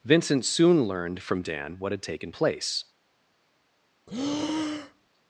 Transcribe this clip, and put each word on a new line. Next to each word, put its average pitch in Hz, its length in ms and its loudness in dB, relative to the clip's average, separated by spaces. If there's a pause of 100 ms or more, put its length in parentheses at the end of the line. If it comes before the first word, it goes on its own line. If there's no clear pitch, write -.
Vincent 143 400 4
soon 165 440 4
learned 90 340 -2
from 92 220 -2
Dan 76 340 -6
what 98 140 -4
had 101 100 -4
taken 85 320 -8
place. - 540 -4 (2500)